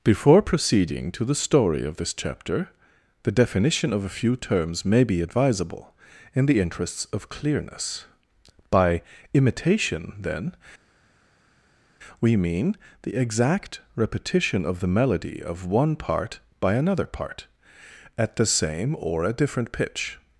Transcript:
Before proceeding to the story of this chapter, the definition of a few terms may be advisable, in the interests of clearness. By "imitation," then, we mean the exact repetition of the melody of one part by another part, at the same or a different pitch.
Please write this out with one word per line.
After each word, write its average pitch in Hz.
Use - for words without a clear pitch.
Before 143
proceeding 87
to -
the 139
story 87
of 78
this 85
chapter, -
the 113
definition 120
of 101
a 95
few 120
terms 85
may 110
be 98
advisable, 95
in 135
the 139
interests 87
of -
clearness. -
By 87
"imitation," 131
then, 104
we 117
mean 92
the -
exact 120
repetition 113
of 90
the 92
melody 107
of 90
one 135
part 82
by 98
another 156
part, -
at 113
the 113
same 90
or 85
a 110
different 127
pitch. -